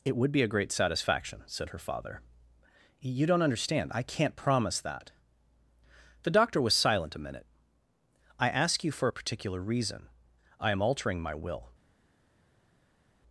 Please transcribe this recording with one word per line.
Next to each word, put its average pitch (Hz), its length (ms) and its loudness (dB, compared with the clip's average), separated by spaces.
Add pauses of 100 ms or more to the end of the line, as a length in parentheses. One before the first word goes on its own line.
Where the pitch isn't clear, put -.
"It 135 120 0
would 127 160 2
be 143 100 4
a 117 60 4
great 104 240 0
satisfaction," - 720 0
said - 240 -8
her - 80 -12
father. - 440 -8 (800)
"You 131 260 -2
don't 175 160 4
understand. 131 520 0
I 123 100 -2
can't - 320 0
promise 123 460 2
that." 73 300 -10 (1120)
The 170 80 -2
Doctor 214 300 4
was 113 120 4
silent 95 420 2
a 78 40 -8
minute. 69 260 -10 (960)
"I 123 100 2
ask 160 340 0
you 160 80 0
for 131 160 -2
a 120 60 2
particular 92 500 -6
reason. 110 480 -4 (500)
I 107 120 2
am 98 100 2
altering 104 400 0
my 78 140 -4
will." 80 340 -8 (1600)